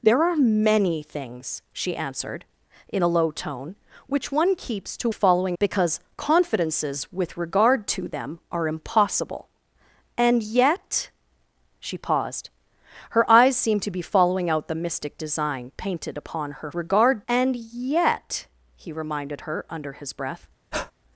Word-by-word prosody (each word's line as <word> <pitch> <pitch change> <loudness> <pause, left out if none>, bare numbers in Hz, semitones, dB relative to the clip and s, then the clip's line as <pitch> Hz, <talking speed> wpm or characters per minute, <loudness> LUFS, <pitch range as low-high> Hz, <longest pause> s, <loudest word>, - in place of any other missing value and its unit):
"There 240 +8 +6
are 345 +1 +2
many 215 - +3
things," 130 -4 -8
she - - -3
answered, - - -5 0.4
in 190 - 0
a - - +5
low 165 -2 +2
tone, 150 +3 -7 0.3
"which 280 0 -2
one 330 +7 +3
keeps 225 - -7
to 235 - 0
following, 185 -4 +3
because 185 -4 +1 0.2
confidences 165 - +1
with 180 -2 -4
regard 205 +7 +3
to 185 - -1
them 160 +4 -8
are 170 -2 -1
impossible. 180 +7 0 0.7
And 240 -1 +4
yet" 250 - +2 0.7
She - - -6
paused. - - -2 0.6
Her 230 0 +4
eyes 245 +3 +9
seemed 215 -4 +2
to 205 - -3
be 180 0 -4
following 180 -1 +3
out 155 -1 0
the 160 - -3
mystic 165 -3 -4
design 150 -5 -3
painted 175 -6 -5
upon 150 -1 -6
her 150 0 -10
regard. 205 +7 +3
"And 250 +1 +2
yet?" 245 +8 -1 0.3
he 165 - -11
reminded 150 -2 -5
her 155 - -6
under 150 -4 -8
his 145 -2 -8
breath. - - -7
185 Hz, 140 wpm, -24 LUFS, 155-235 Hz, 0.7 s, eyes